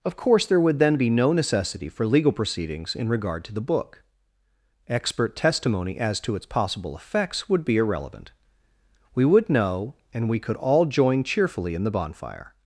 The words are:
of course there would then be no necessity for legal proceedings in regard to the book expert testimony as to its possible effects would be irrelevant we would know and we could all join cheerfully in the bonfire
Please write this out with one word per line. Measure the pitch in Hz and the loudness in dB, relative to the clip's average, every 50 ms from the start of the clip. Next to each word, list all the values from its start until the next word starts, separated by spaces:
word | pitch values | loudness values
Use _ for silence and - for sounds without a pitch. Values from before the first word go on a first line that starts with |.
| _ | _
of | 185 - | -6 -8
course | - - 254 233 208 - | -2 2 4 4 4 4
there | - 190 175 | 4 4 4
would | 165 165 151 139 | 4 4 4 4
then | 151 151 151 | 4 4 4
be | 135 127 117 | 4 2 2
no | 117 120 123 143 | 4 4 4 4
necessity | 170 170 147 - - 101 92 - - 90 - | 2 2 0 0 0 0 -2 -2 -8 -8 -10
for | 78 - - 113 | -10 -4 -4 0
legal | - 123 151 156 147 | 4 4 4 4 4
proceedings | - - 110 - - 90 85 78 76 78 82 - - | 2 2 -4 -4 -4 -6 -6 -6 -6 -8 -8 -8 -6
in | - 117 | -4 -2
regard | 110 117 113 104 92 82 85 87 | -2 -2 -2 -2 -4 -6 -6 -10
to | - 107 | -8 -8
the | 110 | -6
book | 120 143 170 120 - - - - _ _ _ _ _ _ _ _ _ _ _ _ _ _ _ _ _ | -4 -2 -2 -2 -2 -6 -16 -20 _ _ _ _ _ _ _ _ _ _ _ _ _ _ _ _ _
expert | - 120 120 - - - - 120 110 - | -4 -4 -4 -4 -4 -2 -2 -2 -2 -2
testimony | - - 160 156 - - 131 107 92 90 92 87 - | 0 0 0 0 2 -2 -2 0 0 -2 -6 -4 -4
as | 104 107 104 - | -4 -4 -4 -4
to | - - 107 | -4 -4 -6
its | 92 - | -6 -8
possible | _ - 120 104 92 - 104 87 82 - | _ -2 -2 -2 -2 -4 -8 -8 -10 -10
effects | - - - - 208 196 175 - - - | -12 -12 -4 -2 -2 -2 -2 -6 -10 -2
would | - 196 180 160 | 0 -2 0 2
be | - 113 | 2 2
irrelevant | 110 113 107 95 73 71 65 - - - - _ _ _ _ _ _ _ _ _ _ _ _ _ _ _ _ _ | 2 2 0 0 -4 -6 -10 -12 -16 -20 -20 _ _ _ _ _ _ _ _ _ _ _ _ _ _ _ _ _
we | 127 131 | 2 4
would | 143 180 226 226 - | 6 6 4 4 4
know | 156 120 101 95 92 92 104 131 - _ _ _ | 2 2 2 2 -2 -4 -6 -8 -12 _ _ _
and | - 117 113 | -6 -4 -2
we | 113 117 113 | -2 -2 -2
could | - - 110 | -2 -4 -6
all | - - 131 139 160 175 | -4 0 2 4 4 4
join | 151 131 147 135 131 131 135 131 | 2 2 2 4 4 4 0 0
cheerfully | - - 220 190 170 - - 87 87 82 | -2 0 0 0 0 -2 -4 -4 -4 -2
in | 85 101 | -2 -2
the | 110 | -2
bonfire | 104 98 87 - 90 - - 58 50 50 - - _ _ _ | -2 -2 -4 -4 -8 -12 -12 -12 -12 -14 -16 -20 _ _ _